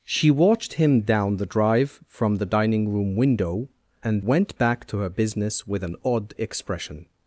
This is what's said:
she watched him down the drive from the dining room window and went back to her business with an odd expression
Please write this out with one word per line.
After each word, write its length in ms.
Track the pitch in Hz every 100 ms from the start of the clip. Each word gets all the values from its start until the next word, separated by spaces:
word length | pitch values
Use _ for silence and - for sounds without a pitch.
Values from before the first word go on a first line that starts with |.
she 260 | - - 151
watched 420 | 139 180 220 -
him 280 | - 156 127
down 360 | 107 107 101 98
the 80 |
drive 540 | 98 110 107 113 143 - _
from 300 | - 110 104
the 80 |
dining 440 | 95 107 110 110 107
room 260 | 104 101
window 540 | 98 139 113 87 92 - _ _ _
and 200 | 110 104
went 320 | 98 147 196 -
back 280 | 117 117 -
to 100 | 101
her 120 | 95
business 560 | 92 110 107 104 - -
with 180 | 98
an 120 | 87 87
odd 300 | 131 117 104 -
expression 720 | 110 - - 90 - 78 - _